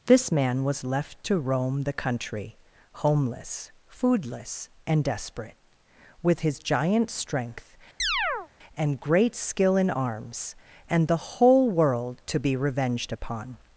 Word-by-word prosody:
This 255 -1 +7
man 135 -4 +1
was 140 0 -2
left 135 +3 -4
to 200 - +2
roam 130 -1 -1
the 140 0 -3
country, 115 -5 -5 0.4
homeless, 145 -5 -1 0.2
foodless, 250 - -2 0.2
and 155 -2 +3
desperate, 140 -3 -6 0.7
with 170 -2 +3
his 155 -4 -1
giant 175 +9 +1
strength, 125 - -5 1.0
and 145 -4 -1
great 190 +10 +3
skill 195 -4 +2
in 190 -1 +3
arms, 120 -4 -4 0.3
and 165 -2 +3
the 170 +6 -2
whole 255 0 +8
world 125 - +1
to 155 - 0
be 135 -2 0
revenged 130 -4 -1
upon. 115 +1 -9
145 Hz, 125 wpm, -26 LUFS, 125-170 Hz, 1.0 s, whole